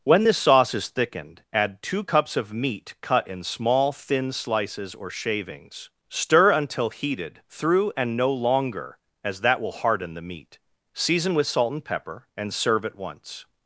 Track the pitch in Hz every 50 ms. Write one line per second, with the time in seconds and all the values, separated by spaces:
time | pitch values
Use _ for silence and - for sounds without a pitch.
0 | _ 135 160 196 220 226 208 - - 156 135 131 123 - - 104 - - _ 127
1 | 120 - - 85 73 76 82 - _ _ - 107 104 101 98 - - - 190 202
2 | 208 - - 151 147 - - 135 110 104 107 113 127 139 107 95 _ - - _
3 | - - 131 120 - - 95 92 85 - - - 117 117 123 131 139 143 143 -
4 | - - 143 131 131 131 127 - - 123 113 107 104 95 - - 101 92 - -
5 | 98 90 - - - 117 107 104 92 85 - 71 76 - - - - - _ _
6 | _ _ - - - - 160 165 185 202 160 151 147 - - - 120 107 - -
7 | - 147 135 92 85 76 - - _ _ - - 147 160 175 190 208 208 - 143
8 | 127 120 113 120 127 135 139 127 117 120 131 135 135 127 101 87 65 67 - _
9 | _ _ _ _ - 104 95 92 104 120 127 120 113 98 - - - 117 110 95
10 | 92 85 82 85 82 87 90 80 - _ - _ _ _ _ _ _ _ _ -
11 | - - 170 175 160 190 180 151 143 - - 143 120 117 139 151 - - 90 78
12 | _ 85 80 - _ _ _ - 104 104 95 - - 123 113 107 98 104 - 98
13 | 95 82 76 - _ - - - - _ _ _ _